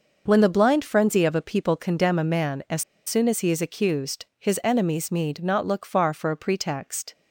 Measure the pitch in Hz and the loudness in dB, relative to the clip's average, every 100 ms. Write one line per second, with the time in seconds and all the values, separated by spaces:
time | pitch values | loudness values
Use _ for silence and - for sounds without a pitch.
0 | _ _ - 214 196 180 220 294 - 214 | _ _ 2 6 6 4 4 2 2 2
1 | 214 196 160 160 - 202 - 160 - 170 | 4 4 2 0 -2 -4 -2 -2 -2 0
2 | 180 175 160 165 151 139 - 160 - _ | 0 2 0 0 -2 -6 -6 -8 -8 _
3 | - 226 233 220 180 165 170 - 202 147 | -4 0 0 0 -2 -2 -4 -2 -2 -2
4 | 135 - - _ - 190 220 240 180 160 | -4 -10 -14 _ -4 -2 0 2 2 -2
5 | - 170 156 143 175 202 202 196 - 190 | -2 -2 -2 -4 -2 -2 -2 -4 -2 0
6 | 165 156 160 156 - 190 - 139 - - | 0 -2 -4 -4 -4 -4 -4 -8 -8 -12
7 | - - _ | -12 -20 _